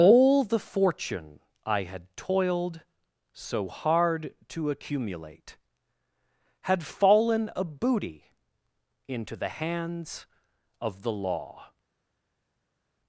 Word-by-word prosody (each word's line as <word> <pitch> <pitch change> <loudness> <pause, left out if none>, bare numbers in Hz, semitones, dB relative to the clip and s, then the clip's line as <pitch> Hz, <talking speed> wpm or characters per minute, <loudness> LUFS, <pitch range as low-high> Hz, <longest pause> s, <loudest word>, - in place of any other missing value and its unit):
All 260 +9 +9
the 225 -1 +1
fortune 150 - -2 0.2
I 105 -2 0
had 90 -1 -11
toiled 180 -3 0 0.5
so 100 - -4
hard 165 - +1
to 155 -3 -3
accumulate 100 - -7 1.0
had 185 -2 +1
fallen 215 +7 +4
a 190 - -1
booty 165 - -2 0.8
into 120 -4 -6
the - - -4
hands 170 0 -5 0.5
of 100 -4 -5
the 115 - -1
law. 100 -3 -6
165 Hz, 90 wpm, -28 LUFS, -, 1.0 s, All